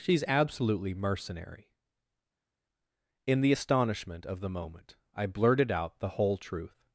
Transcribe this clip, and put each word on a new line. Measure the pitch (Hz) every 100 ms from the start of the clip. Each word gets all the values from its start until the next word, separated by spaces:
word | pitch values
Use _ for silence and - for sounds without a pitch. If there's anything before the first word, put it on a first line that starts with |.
She's | - 170 -
absolutely | 139 151 - 117 104 95
mercenary!" | 92 98 98 - 92 - - _ _ _ _ _ _ _ _ _ _ _ _ _ _ _ _ -
In | 131
the | 139
astonishment | 139 - 131 117 104 - 85 -
of | 92
the | 95
moment | 92 80 82 - - _
I | - 101
blurted | 98 113 127 123
out | 87 85 _
the | 95 -
whole | 101 101
truth. | - 82 87 _ _